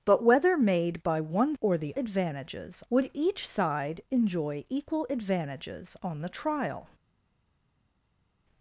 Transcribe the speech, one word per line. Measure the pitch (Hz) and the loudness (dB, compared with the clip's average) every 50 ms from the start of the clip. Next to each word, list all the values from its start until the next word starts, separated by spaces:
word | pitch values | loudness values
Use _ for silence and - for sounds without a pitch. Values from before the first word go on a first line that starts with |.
| _ | _
But | 202 202 - 226 | 6 4 6 8
whether | 233 240 277 302 359 370 | 6 6 8 6 4 4
made | 320 240 202 185 170 170 170 165 165 _ | 6 4 4 4 4 2 0 -2 -2 _
by | 175 160 160 | -2 -2 -2
one | 156 156 160 190 247 302 302 - | -2 -2 0 0 2 0 0 0
or | - 208 180 | 0 0 2
the | 160 156 143 - | 0 -2 -4 -4
advantages, | 277 254 220 185 190 180 165 139 165 170 - - - - - 180 - - _ | -6 -6 -2 -2 -2 -2 -2 -4 -6 -10 -10 -10 -12 -12 -12 -14 -18 -6 _
would | 233 262 269 262 - | 2 2 2 0 -4
each | 269 311 370 403 - - | 0 0 0 0 -2 -10
side | - - - 185 160 147 147 139 147 165 - - _ | -6 -2 0 0 0 0 -2 -4 -4 -6 -8 -6 _
enjoy | 262 247 233 196 175 170 147 147 147 147 - _ | 0 2 2 2 0 0 -2 -2 -4 -6 -6 _
equal | 254 285 - - 320 311 311 - | -6 -6 -4 -4 -4 -4 -2 -2
advantages | 285 240 214 190 190 175 156 143 139 - - - 101 - 175 - - - | -4 -4 -2 -2 -2 -2 -2 -6 -8 -10 -10 -12 -12 -12 -12 -16 -14 -10
on | - 185 160 147 | -8 -8 -6 -6
the | 156 170 | -8 -8
trial? | - - - 311 302 294 226 151 131 - 71 - _ _ _ _ _ _ _ _ _ _ _ _ _ _ _ _ _ _ _ _ _ _ _ _ _ _ _ _ _ _ _ _ _ _ | -10 -6 -4 -4 -2 -2 -4 -4 -6 -8 -12 -18 _ _ _ _ _ _ _ _ _ _ _ _ _ _ _ _ _ _ _ _ _ _ _ _ _ _ _ _ _ _ _ _ _ _